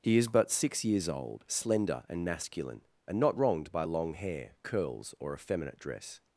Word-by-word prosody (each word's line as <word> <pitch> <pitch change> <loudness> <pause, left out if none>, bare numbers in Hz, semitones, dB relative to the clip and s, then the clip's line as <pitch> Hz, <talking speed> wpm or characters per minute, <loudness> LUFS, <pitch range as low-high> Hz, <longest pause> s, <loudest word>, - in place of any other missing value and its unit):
He 115 0 +6
is 120 0 +6
but 115 0 +5
six 150 - +3
years 100 -5 +2
old, 70 -6 -6
slender 110 -2 +1
and 85 0 -4
masculine, 85 -3 -5 0.2
and - - -2
not - - +5
wronged 75 -1 +3
by 80 -1 -1
long 80 0 -1
hair, 80 -7 -7
curls, - - -3
or 70 0 -5
effeminate 70 - -4
dress. - - -9
85 Hz, 180 wpm, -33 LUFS, 80-105 Hz, 0.2 s, He